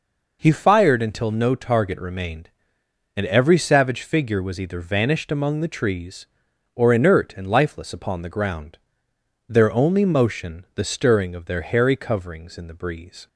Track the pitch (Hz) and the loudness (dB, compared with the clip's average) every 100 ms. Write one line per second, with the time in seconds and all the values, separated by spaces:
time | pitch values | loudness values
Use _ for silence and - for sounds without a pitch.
0 | _ _ _ _ 156 151 - 214 185 123 | _ _ _ _ 2 4 4 4 4 2
1 | 110 - 113 110 120 131 - 117 101 92 | -2 -4 -4 0 0 -2 0 0 0 -6
2 | 90 90 87 80 - _ _ _ _ _ | -8 -8 -8 -10 -16 _ _ _ _ _
3 | _ - 101 - 131 175 - 143 127 123 | _ -6 2 2 4 4 6 4 4 -4
4 | - 160 123 101 92 87 92 87 85 101 | -2 -2 0 -4 -4 -6 -8 -8 -4 0
5 | 117 156 - 147 143 151 170 - 110 90 | 0 -2 -4 -4 -4 -4 -6 -4 -4 -4
6 | 87 - - _ _ _ _ - 120 120 | -10 -16 -20 _ _ _ _ 2 4 6
7 | 156 170 - - 95 117 151 - 78 90 | 6 4 0 -10 0 2 0 -4 -14 -10
8 | - 90 85 104 101 82 76 _ _ _ | -8 -6 -6 -4 -4 -6 -12 _ _ _
9 | _ _ _ _ _ 113 110 120 151 196 | _ _ _ _ _ 4 4 4 2 2
10 | 196 147 117 - 87 82 - - 101 - | 2 2 2 -2 -12 -14 -12 -8 -6 0
11 | 131 110 92 87 85 90 82 123 127 135 | 2 2 0 -8 -6 -6 -2 0 2 0
12 | - 107 87 80 82 - 82 82 87 82 | -2 -6 -6 -16 -16 -16 -16 -10 -8 -10
13 | - - - | -14 -20 -20